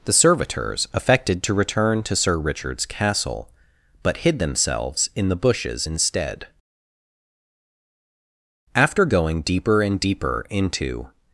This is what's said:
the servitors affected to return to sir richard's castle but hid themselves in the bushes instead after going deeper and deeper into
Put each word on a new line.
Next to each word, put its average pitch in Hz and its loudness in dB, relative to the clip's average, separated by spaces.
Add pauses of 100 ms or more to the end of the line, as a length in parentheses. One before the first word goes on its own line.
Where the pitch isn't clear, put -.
the 104 0
servitors 95 2
affected 95 2
to 107 -2
return 110 0
to 101 -4
sir 87 0
richard's 71 -4
castle 67 -4 (520)
but 90 0
hid 160 0
themselves 65 -2
in 98 0
the 90 2
bushes 80 0
instead 80 -4 (2250)
after 151 4
going 82 2
deeper 104 2
and 101 0
deeper 67 -2
into 76 -4 (240)